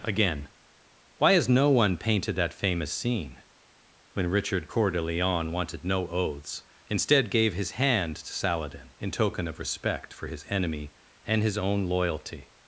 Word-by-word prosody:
Again, 95 -10 +1 0.7
why - - +7
has 170 - +5
no 130 +3 +6
one 105 -10 +4
painted 105 -4 0
that 85 -2 0
famous 85 -6 -1
scene 105 - -2 0.8
when 90 - -1
Richard 95 -3 0
Coeur 100 +4 +1
de 85 -1 -1
Lion 85 0 0
wanted 85 -1 -4
no 95 0 0
oaths, 75 -5 -4 0.2
instead 140 -2 +4
gave 110 -3 +3
his 90 0 -3
hand 110 - +2
to - - -10
Saladin 70 -6 -3
in - - -5
token - - 0
of - - -9
respect - - -3
for - - -9
his - - -9
enemy 80 -7 -2 0.3
and 110 -1 +2
his 105 -2 0
own 100 -1 0
loyalty? 90 -3 -3
90 Hz, 160 wpm, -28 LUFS, 85-105 Hz, 0.8 s, why